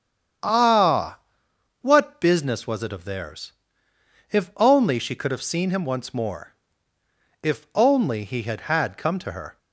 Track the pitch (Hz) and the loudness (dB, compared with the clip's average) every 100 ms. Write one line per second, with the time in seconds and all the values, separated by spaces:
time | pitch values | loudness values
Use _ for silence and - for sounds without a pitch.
0 | _ _ _ _ 196 226 240 220 185 127 | _ _ _ _ 0 2 4 6 4 2
1 | 80 - _ _ _ _ _ _ 247 294 | -2 -12 _ _ _ _ _ _ 4 4
2 | 285 _ 170 175 139 113 - 107 107 95 | 4 _ 0 0 -2 -6 -6 -6 -6 -8
3 | 90 95 80 - - _ _ _ _ _ | -8 -8 -10 -14 -20 _ _ _ _ _
4 | _ _ _ 208 180 - 233 277 208 120 | _ _ _ -2 -2 2 4 6 4 0
5 | - 127 135 127 - 170 185 190 151 127 | -4 -6 -4 -4 -4 -4 -2 -2 -4 -6
6 | - 127 113 85 - _ _ _ _ _ | -6 -6 -6 -6 -14 _ _ _ _ _
7 | _ _ _ _ 156 151 _ - 247 277 | _ _ _ _ -4 -4 _ 2 4 4
8 | 175 110 104 127 107 110 - 160 113 92 | 0 -2 -4 -6 -6 -8 -2 -2 -2 -4
9 | 160 185 110 87 76 _ _ | -4 -4 -8 -10 -12 _ _